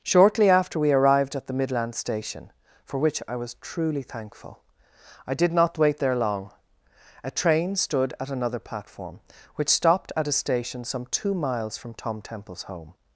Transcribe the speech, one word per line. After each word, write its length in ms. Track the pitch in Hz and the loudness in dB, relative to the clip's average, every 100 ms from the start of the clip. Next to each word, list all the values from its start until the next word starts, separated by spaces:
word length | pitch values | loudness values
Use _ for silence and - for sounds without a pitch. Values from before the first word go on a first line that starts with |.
Shortly 460 | - 185 202 220 202 | 4 8 8 8 6
after 300 | 185 180 160 | 6 2 0
we 120 | 151 | 4
arrived 440 | 135 135 139 139 | 6 6 6 2
at 100 | 139 | -4
the 80 | - | -4
Midland 400 | 131 131 123 117 | -2 0 -2 -4
station, 580 | 117 - 110 - - - _ _ _ | -6 -4 -4 -6 -12 -14 _ _ _
for 140 | - 135 | -8 0
which 240 | 151 - - | 0 0 -8
I 80 | |
was 180 | 120 120 | -8 -8
truly 460 | - - - 160 147 | -10 -10 -4 -2 -2
thankful. 600 | 127 120 107 - - - _ _ _ _ - - - | -6 -10 -10 -14 -16 -16 _ _ _ _ -20 -16 -8
I 80 | |
did 180 | 135 170 | 0 2
not 240 | 170 165 - | 4 2 4
wait 220 | 151 147 | 2 2
there 160 | 135 | -2
long; 360 | 123 110 101 98 _ _ _ _ _ - - | 0 0 -2 -8 _ _ _ _ _ -20 -12
a 60 | 127 | -8
train 460 | - 170 156 175 | 0 2 2 0
stood 400 | 196 - 139 131 - | -4 -2 0 0 -4
at 120 | 135 | -6
another 280 | 131 120 113 | -2 -2 -4
platform, 600 | - 110 - - 87 87 _ - - - | -8 -10 -10 -12 -12 -12 _ -20 -16 -6
which 120 | 147 | 0
stopped 420 | - 170 185 - | 4 4 2 0
at 120 | - 147 | -4 -2
a 60 | |
station 520 | 143 - 123 120 127 | -2 0 -2 -2 -8
some 200 | 120 123 | -6 -6
two 300 | 123 - 196 | -4 -4 -2
miles 420 | 190 143 120 110 - | -2 -2 -2 -4 -8
from 160 | 120 | -12
Tom 260 | 110 120 110 | -8 -8 -8
Temple's 400 | - 107 98 90 | -8 -12 -12 -12
home. 320 | - 90 78 - _ | -10 -10 -12 -20 _